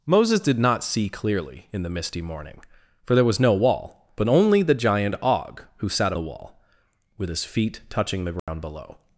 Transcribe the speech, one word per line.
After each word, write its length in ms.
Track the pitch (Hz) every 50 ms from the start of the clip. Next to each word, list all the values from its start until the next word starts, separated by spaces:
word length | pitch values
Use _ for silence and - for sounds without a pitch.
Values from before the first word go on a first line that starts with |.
| _
Moses 340 | 147 175 208 233 226 226 202
did 180 | - 147 131
not 260 | 113 117 123 120 113 -
see 260 | - - 117 107 98
clearly 580 | - - - 107 104 95 78 67 65 82 - _
in 120 | - 98 87
the 60 | 87
misty 320 | 87 85 80 - - 87
morning, 400 | 85 85 80 76 73 71 - - - _ - - _ _ _ _ _
for 100 | - 123
there 100 | 123 123
was 140 | 117 104 -
no 140 | 127 120 104
wall, 580 | 92 113 127 95 - - - - _ _ _ _
but 120 | - 104
only 340 | 113 127 170 208 214 208 202 190
the 100 | 156 143
giant 420 | 120 120 113 101 104 101 101 104 -
Og 420 | - 127 120 85 - - - - - - _
who 120 | _ - 98
sat 240 | - - 107 95
the 80 | 90 82
wall 380 | 82 78 57 - - - - _ _ _ _ _ _ _ _ _ _ _ _
with 120 | - 98 85
his 160 | 82 - -
feet 360 | - - 113 110 110 - - - -
touching 340 | - 117 98 - - 95 90
the 80 | 87
ground 280 | 85 90 _ - 80 80
below. 380 | 80 78 76 76 - - - - _ _ _